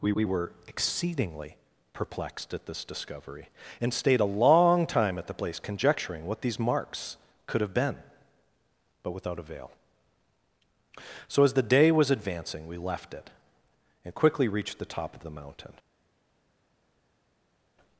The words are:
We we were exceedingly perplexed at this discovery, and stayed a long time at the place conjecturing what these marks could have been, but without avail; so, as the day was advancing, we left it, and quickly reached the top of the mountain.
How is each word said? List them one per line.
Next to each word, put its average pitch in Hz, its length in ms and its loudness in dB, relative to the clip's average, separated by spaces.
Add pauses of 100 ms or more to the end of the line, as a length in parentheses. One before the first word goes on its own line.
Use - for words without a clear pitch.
We 104 120 2
we 110 100 2
were 92 300 0 (160)
exceedingly 90 880 -4 (380)
perplexed - 580 -6
at - 140 -8
this - 180 -10
discovery, 73 640 -12 (320)
and 120 120 -2
stayed 131 280 4
a 107 40 6
long 160 640 6
time 98 320 2
at - 80 -10
the 95 80 -8
place 87 240 -4
conjecturing 101 680 -2
what 98 160 -4
these 120 180 -2
marks - 580 -4 (280)
could - 160 -2
have 98 120 -2
been, 123 240 0 (1080)
but 90 80 -4
without 90 280 -6
avail; 76 320 -12 (1600)
so, 139 140 4
as 127 120 6
the 127 80 4
day 135 280 8
was 151 200 4
advancing, 85 560 -4
we 87 100 -8
left 87 380 -6
it, - 160 -16 (720)
and 87 80 -10
quickly 151 360 2
reached 101 300 -4
the 87 60 -8
top - 300 -8
of - 80 -18
the 80 80 -10
mountain. 71 420 -14 (2250)